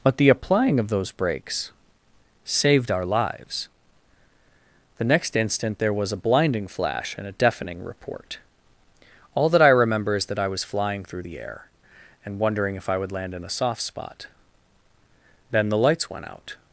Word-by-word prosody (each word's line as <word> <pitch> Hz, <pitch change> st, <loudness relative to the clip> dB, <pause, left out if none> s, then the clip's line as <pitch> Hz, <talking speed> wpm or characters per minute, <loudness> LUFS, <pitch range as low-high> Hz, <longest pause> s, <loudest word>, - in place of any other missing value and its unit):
But 135 Hz, -1 st, +3 dB
the 140 Hz, -1 st, +7 dB
applying 185 Hz, -, +4 dB
of 105 Hz, -2 st, -2 dB
those 100 Hz, -4 st, -2 dB
brakes -, -, -4 dB, 0.7 s
saved 140 Hz, -4 st, +3 dB
our 90 Hz, 0 st, -1 dB
lives. 90 Hz, -, -3 dB, 1.3 s
The -, -, -3 dB
next 150 Hz, +9 st, +2 dB
instant 110 Hz, -1 st, -1 dB
there 110 Hz, -1 st, 0 dB
was 100 Hz, -1 st, -2 dB
a 105 Hz, -, -4 dB
blinding 115 Hz, -, +2 dB
flash -, -, -5 dB
and 100 Hz, -, -10 dB
a 100 Hz, -, -11 dB
deafening 90 Hz, -6 st, 0 dB
report. -, -, -12 dB, 1.0 s
All 155 Hz, +3 st, +3 dB
that 170 Hz, 0 st, +5 dB
I 150 Hz, -, +11 dB
remember 110 Hz, -5 st, +4 dB
is 100 Hz, -, -1 dB
that 100 Hz, -, -6 dB
I 100 Hz, -, 0 dB
was 95 Hz, -1 st, -3 dB
flying 100 Hz, -1 st, -4 dB
through 90 Hz, 0 st, -11 dB
the 85 Hz, -1 st, -12 dB
air, -, -, -12 dB, 0.6 s
and 100 Hz, -1 st, -9 dB
wondering 105 Hz, -3 st, -1 dB
if 95 Hz, -, -14 dB
I 95 Hz, -, +1 dB
would 95 Hz, 0 st, -5 dB
land 95 Hz, -1 st, -7 dB
in 85 Hz, -1 st, -11 dB
a -, -, -13 dB
soft -, -, -2 dB
spot. -, -, -9 dB, 1.2 s
Then 105 Hz, -1 st, +2 dB
the 105 Hz, 0 st, +1 dB
lights 155 Hz, +8 st, +2 dB
went -, -, -11 dB
out. -, -, -14 dB
105 Hz, 170 wpm, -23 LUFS, 95-120 Hz, 1.3 s, I